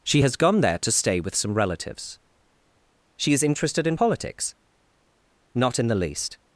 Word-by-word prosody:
"She 145 -1 +4
has 135 -2 +2
gone 190 +5 +4
there - - +2
to 115 - -1
stay 95 -3 +3
with 95 - -7
some 105 - 0
relatives." 100 -6 -4 1.0
"She 145 - +2
is 145 - +3
interested 155 +2 0
in 165 0 0
politics?" 225 +3 -1 1.0
"Not 125 +1 +1
in 120 - +1
the 115 - +1
least." 85 -7 -4
130 Hz, 165 wpm, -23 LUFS, 105-160 Hz, 1.0 s, She